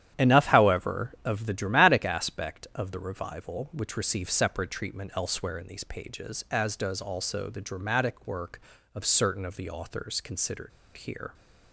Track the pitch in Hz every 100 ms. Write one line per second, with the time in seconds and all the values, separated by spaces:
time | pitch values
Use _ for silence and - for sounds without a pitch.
0 | _ - 127 147 - 123 104 90 95 92
1 | 117 - - 107 110 98 98 123 180 123
2 | 95 85 - - 78 - - - 95 92
3 | 92 98 98 - - 90 139 156 107 -
4 | - 104 90 - 113 - 90 - 101 101
5 | 98 - 90 - 92 85 92 92 - -
6 | - - - 113 - 123 107 - 101 98
7 | 104 92 - 98 98 101 101 - 101 123
8 | 123 - - 92 87 - - - _ 107
9 | - - 104 95 92 - 85 80 82 -
10 | - - - 90 - - - - - -
11 | - - - - _ _ _